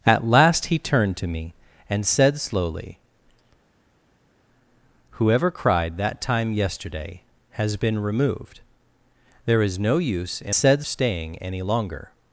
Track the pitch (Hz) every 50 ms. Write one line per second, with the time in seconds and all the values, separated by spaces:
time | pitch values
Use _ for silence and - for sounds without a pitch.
0 | _ 113 113 - 117 113 117 131 151 170 165 - - - 170 160 - - 147 127
1 | 107 101 90 - 98 87 82 80 80 82 - _ _ _ _ _ _ - 101 104
2 | 104 - - - 135 139 147 147 - - 117 98 90 82 80 87 - - - _
3 | _ _ _ _ _ _ _ _ _ _ _ _ _ _ _ _ _ _ _ _
4 | _ _ _ _ _ _ _ _ _ _ _ _ _ _ _ _ _ _ _ _
5 | _ _ - - 113 110 113 127 165 180 - - - 123 95 85 82 82 82 87
6 | 101 107 - - - - 123 113 113 113 107 104 101 92 - - - 104 82 80
7 | 76 87 90 85 _ _ _ _ _ _ - - 107 107 104 - - 113 110 107
8 | 104 104 104 117 143 131 - - - - - - - _ _ _ _ _ _ _
9 | _ _ _ _ _ _ _ _ _ - 117 113 104 101 90 92 104 107 135 170
10 | 180 135 98 87 90 90 - - - 101 101 - - 135 139 147 147 - - -
11 | 135 120 95 85 80 80 85 - - 92 92 92 92 98 110 117 107 87 73 -
12 | - - _ _ _ _